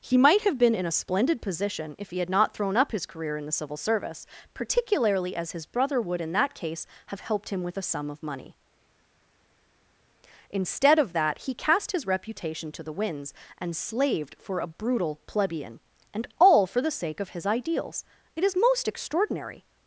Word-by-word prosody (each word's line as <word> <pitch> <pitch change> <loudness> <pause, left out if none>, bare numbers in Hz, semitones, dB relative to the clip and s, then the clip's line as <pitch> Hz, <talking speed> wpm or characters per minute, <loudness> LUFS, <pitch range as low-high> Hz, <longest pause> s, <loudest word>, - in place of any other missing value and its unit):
He 255 - +3
might 290 +11 +8
have 405 -10 +2
been 240 -2 +6
in 185 -5 -1
a - - -3
splendid 215 - +1
position, 190 -5 -3
if 205 - -9
he 180 - -7
had 180 -1 -1
not 195 +3 +3
thrown 200 -1 -1
up 260 +4 +4
his 215 -6 -2
career 155 -2 -5
in 150 - -7
the 150 - -8
Civil 150 -1 -2
Service, 215 +8 -2 0.3
particularly 220 - +1
as 170 -1 -4
his 165 -3 -8
brother 260 +1 +1
would, 175 -4 -3
in 160 -1 -5
that 280 +10 +2
case 165 -1 -6 0.2
have 200 - -8
helped 210 -2 -3
him 195 -3 -3
with 175 +1 -6
a 195 - -3
sum 145 -5 -2
of 145 +2 -11
money. 140 -4 -8 1.9
Instead 270 - +4
of 260 - +3
that 155 -3 0
he 265 - -4
cast 320 - +2
his 350 -7 -2
reputation 180 -5 -4
to 165 - -10
the 155 -1 -9
winds 155 -8 -4 0.2
and 170 -2 -5
slaved 230 - -1
for 190 -4 -4
a - - -3
brutal 175 -4 -2
plebeian; 165 - -3 0.3
and 225 +3 -4
all 350 - +9
for 245 +7 0
the 315 - 0
sake 170 - -5
of 200 - -4
his 175 +1 -8
ideals! 245 +11 -1 0.3
It 325 - -2
is 390 -1 +2
most - - +4
extraordinary! 375 +7 -3
195 Hz, 195 wpm, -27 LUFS, 165-255 Hz, 1.9 s, all